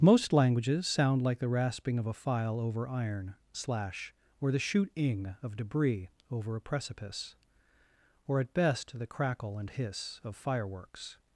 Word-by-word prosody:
Most 220 +3 +10
languages 135 +4 +5
sound 135 -4 +5
like 125 -1 +2
the 125 - -1
rasping 125 0 +1
of 110 - -2
a 110 - -1
file 115 -2 -1
over 115 0 -2
iron/ 105 -7 -4 0.2
slash 105 -8 -4 0.2
or 135 -1 +2
the 140 - +3
shoot 195 +8 +2
ing 105 -11 -1
of 120 -5 -6
debris 115 -4 0 0.2
over 115 -2 -3
a 110 - -5
precipice, 105 -6 -6 0.9
or 135 -1 +2
at 130 -1 -2
best 150 -6 +2
the 120 - -5
crackle 115 -5 -3
and 100 -1 -7
hiss 110 -7 -5
of 110 -4 -8
fireworks. 100 -8 -5
120 Hz, 160 wpm, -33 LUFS, 110-135 Hz, 0.9 s, Most